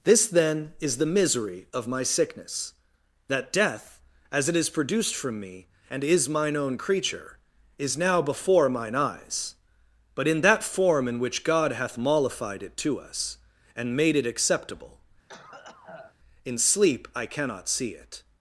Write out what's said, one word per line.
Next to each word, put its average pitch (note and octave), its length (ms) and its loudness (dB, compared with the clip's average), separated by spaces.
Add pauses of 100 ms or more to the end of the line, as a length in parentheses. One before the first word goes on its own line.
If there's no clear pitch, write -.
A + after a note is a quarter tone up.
This A#3 220 8
then D#3 540 2
is C3+ 180 -2
the D3+ 80 4
misery B2+ 680 0
of A#2+ 140 -4
my C3 160 -4
sickness, - 720 -2 (540)
that C3 260 -4
death, E3+ 460 0 (320)
as C#3 180 0
it E3+ 60 0
is E3 140 2
produced D#3+ 460 0
from A2+ 240 -6
me F#2 280 -14 (240)
and C3+ 140 -4
is D#3 240 4
mine D3+ 260 0
own C#3 220 -2
creature, - 640 -4 (400)
is C3+ 180 -2
now F3 240 2
before D3 480 4
mine A#2 260 -2
eyes, - 600 -4 (600)
but C#3 120 -2
in D#3+ 160 2
that G#3 220 6
form D#3+ 440 2
in A#2+ 120 -4
which B2 240 -4
God D#3+ 300 2
hath A#2+ 240 -6
mollified A#2+ 680 0
it F#2 160 -14
to C3 200 -2
us, - 380 -10 (380)
and A#2+ 220 -4
made D#3 180 4
it B2+ 120 2
acceptable, - 680 -2 (1500)
in B2 120 -6
sleep D#3+ 580 2
I A#2+ 100 -4
cannot A#2 440 -6
see B2 200 -4
it. - 340 -16 (180)